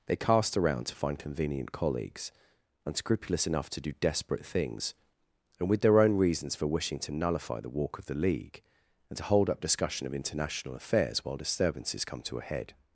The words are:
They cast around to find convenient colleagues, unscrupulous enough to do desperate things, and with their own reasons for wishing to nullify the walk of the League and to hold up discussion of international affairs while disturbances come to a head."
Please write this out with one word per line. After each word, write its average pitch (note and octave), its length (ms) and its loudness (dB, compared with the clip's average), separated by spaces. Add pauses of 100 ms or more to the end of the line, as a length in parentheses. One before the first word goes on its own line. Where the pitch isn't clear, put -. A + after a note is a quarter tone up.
They - 80 2
cast A2 420 2
around C#2 300 2
to - 80 -10
find C#2+ 240 -2
convenient D2 520 -4
colleagues, B1 600 -4 (540)
unscrupulous - 600 0
enough D#2 260 -2
to - 100 -10
do D2 120 -4
desperate - 520 -2
things, A#1+ 480 -2 (680)
and F2+ 100 0
with G2+ 120 4
their G#2+ 180 10
own G#2+ 180 8
reasons E2 380 2
for D2+ 120 -2
wishing D2+ 320 -2
to - 120 -8
nullify D#2+ 500 -2
the A1+ 80 -10
walk C#2 300 -4
of - 80 -14
the C#2+ 80 -4
League D#2 460 -2 (480)
and - 80 -10
to - 60 -8
hold G2+ 260 4
up - 120 -2
discussion D#2+ 460 -2
of C2 60 -4
international C#2 600 -4
affairs C#2 480 0
while C2+ 140 -4
disturbances - 680 -2
come B1 160 -8
to - 180 -6
a - 20 -6
head." - 320 -6 (220)